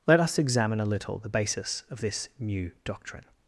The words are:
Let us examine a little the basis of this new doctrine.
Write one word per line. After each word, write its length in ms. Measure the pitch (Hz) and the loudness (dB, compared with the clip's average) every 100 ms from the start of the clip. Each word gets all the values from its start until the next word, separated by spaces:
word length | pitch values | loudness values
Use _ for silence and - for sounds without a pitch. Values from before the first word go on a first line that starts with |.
| - | 6
Let 120 | 170 | 6
us 200 | 170 - | 6 2
examine 400 | 143 120 110 110 | 2 2 2 0
a 60 | |
little 340 | 104 101 - 95 | 0 -2 -4 -8
the 100 | 107 | -2
basis 560 | 110 104 - - - - | -2 -2 -4 -6 -8 -10
of 100 | 123 | -6
this 300 | 110 - - - | -6 -6 -10 -8
new 320 | 107 98 87 _ | -4 -4 -4 _
doctrine. 440 | - - - - - _ | -10 -10 -12 -16 -20 _